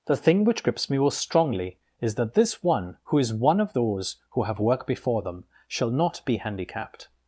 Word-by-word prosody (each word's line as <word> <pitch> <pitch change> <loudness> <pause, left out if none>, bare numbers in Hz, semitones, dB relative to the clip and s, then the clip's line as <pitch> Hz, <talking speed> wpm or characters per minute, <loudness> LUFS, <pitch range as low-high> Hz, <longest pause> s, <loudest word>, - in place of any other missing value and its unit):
"The 145 - +3
thing 180 +9 +4
which 235 0 +2
grips - - -1
me 140 - +1
most 140 +1 +2
strongly 95 - +1 0.2
is 115 -3 -2
that 115 -1 -2
this 225 -3 +3
one 90 - 0
who 150 - +2
is 120 -5 0
one 150 - +4
of 210 -1 -1
those 100 - -1 0.2
who - - -1
have 105 0 -5
work 125 +4 +1
before 120 -4 -1
them 90 -1 -9 0.2
shall 120 -2 -2
not 170 +6 0
be 125 -5 +1
handicapped. 95 -3 -8
125 Hz, 205 wpm, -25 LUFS, 105-160 Hz, 0.2 s, thing